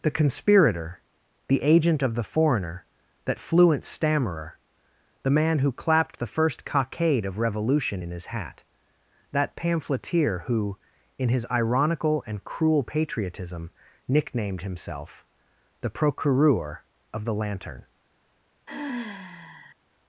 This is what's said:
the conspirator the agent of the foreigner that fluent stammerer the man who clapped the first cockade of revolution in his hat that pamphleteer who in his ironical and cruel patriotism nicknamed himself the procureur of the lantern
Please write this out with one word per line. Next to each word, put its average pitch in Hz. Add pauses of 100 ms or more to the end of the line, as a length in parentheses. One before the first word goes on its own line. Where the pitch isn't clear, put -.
the 156
conspirator 127 (440)
the 131
agent 160
of 120
the 117
foreigner 104 (380)
that 127
fluent 165
stammerer 104 (640)
the -
man 156
who 135
clapped 160
the -
first -
cockade 139
of 95
revolution 110
in 87
his 87
hat 92 (680)
that 139
pamphleteer 151
who 104 (380)
in 127
his 120
ironical 135
and 104
cruel 156
patriotism 90 (360)
nicknamed 110
himself 85 (540)
the 110
procureur 131 (280)
of 107
the 110
lantern 98 (2250)